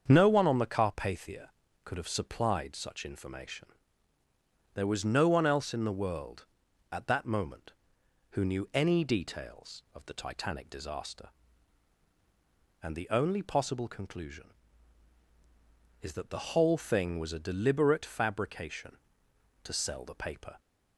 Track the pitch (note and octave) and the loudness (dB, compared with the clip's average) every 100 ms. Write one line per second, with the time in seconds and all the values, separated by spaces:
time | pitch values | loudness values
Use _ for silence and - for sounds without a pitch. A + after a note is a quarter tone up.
0 | - C#3+ G3+ G#3+ F3+ B2+ A2+ - G#2+ - | 10 8 10 8 6 4 2 4 2 2
1 | G2+ F2+ - G2 - _ _ _ - F2 | -4 -4 -8 -12 -14 _ _ _ -10 -8
2 | E2+ - - - A2+ F#2 C#2 - - - | -4 -6 -6 -2 0 0 -4 -10 -12 -10
3 | D2 C#2 C#2+ C2 C2 - - _ _ _ | -12 -12 -12 -12 -12 -14 -16 _ _ _
4 | _ _ _ _ _ _ _ - G2 G#2 | _ _ _ _ _ _ _ -4 0 2
5 | G#2+ B2 E3+ E3+ D#3 C#3+ - A#2 A2 G2 | 4 4 6 6 4 2 0 -2 -2 -2
6 | G2 E2 B1+ A#1 _ _ _ _ _ E2+ | -2 -4 -8 -16 _ _ _ _ _ -8
7 | - C3+ B2 G#2+ D#2 B1+ - _ _ _ | 0 -2 0 -2 -2 -8 -20 _ _ _
8 | _ _ _ - F#2+ F#2 G2+ C3+ D#3+ F3 | _ _ _ -2 0 0 -2 0 2 2
9 | D3+ A2 D#2+ D#2 B1 - - - _ - | 2 0 -2 -10 -12 -16 -18 -18 _ -18
10 | - - C2+ - - D2 B1 C#2 D2+ D2 | -14 -10 -10 -6 -6 -6 -8 -12 -8 -8
11 | - - - _ _ _ _ _ _ _ | -10 -14 -18 _ _ _ _ _ _ _
12 | _ _ _ _ _ _ _ _ E2 D#2+ | _ _ _ _ _ _ _ _ -8 -6
13 | F#2 A2 D#3 G3+ - C#3+ C#3 B2+ A#2 - | 0 2 2 -2 0 -2 0 -4 -6 -8
14 | G2 F2 D2+ D2+ - _ _ _ _ _ | -10 -8 -10 -12 -18 _ _ _ _ _
15 | _ _ _ _ _ _ _ _ _ _ | _ _ _ _ _ _ _ _ _ _
16 | G2 - - - - E3 E3 E3 - G#2+ | -8 -8 -8 -8 0 4 4 2 2 2
17 | F2 E2+ D#2+ D#2+ E2 F#2 A#2+ C#3 C#3+ D#3 | 2 -2 -4 -6 -4 0 0 4 4 2
18 | - - A2 G#2 G2 - D#2+ - D#2+ - | -2 -2 -2 0 -6 -6 -10 -10 -14 -20
19 | _ _ _ _ _ _ - - - C#2 | _ _ _ _ _ _ -6 -4 -4 -6
20 | C2 - - D2+ - - _ _ _ | -10 -8 -8 -8 -14 -18 _ _ _